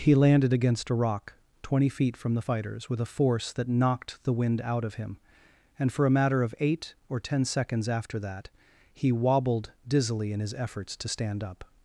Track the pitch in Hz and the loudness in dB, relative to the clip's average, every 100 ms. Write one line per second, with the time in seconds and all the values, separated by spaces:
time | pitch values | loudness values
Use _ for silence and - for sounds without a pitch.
0 | 151 139 143 143 131 123 123 117 - 120 | 6 6 8 6 4 2 2 0 -2 0
1 | 117 101 - _ _ _ - 135 139 - | 0 -2 -8 _ _ _ -2 2 2 2
2 | 131 120 117 117 - 113 107 107 - 120 | -2 0 -2 -2 -2 -4 -4 -10 -6 -4
3 | 117 - 135 117 - - 123 120 127 127 | -4 0 2 2 -2 -6 0 2 2 0
4 | - - - 117 120 113 117 120 113 - | -6 -6 -2 0 0 0 -2 -4 -4 -8
5 | 104 98 _ _ _ _ _ - 131 - | -10 -12 _ _ _ _ _ -2 -2 2
6 | 139 135 135 135 117 - 147 160 - - | 4 4 4 2 -2 -2 -2 -2 -6 -18
7 | _ 127 - 143 131 139 120 117 110 117 | _ -8 -2 -2 0 -2 -2 -2 -2 -4
8 | - 110 101 95 - _ _ _ _ - | -4 -8 -8 -12 -16 _ _ _ _ -2
9 | 135 117 123 135 127 117 107 _ 120 143 | 0 2 2 2 2 -2 -4 _ 0 0
10 | 117 113 104 104 107 135 120 - 95 - | 0 -4 -4 -4 -4 -6 -8 -8 -12 -10
11 | 117 - 113 101 104 90 - _ | -10 -6 -4 -4 -8 -12 -20 _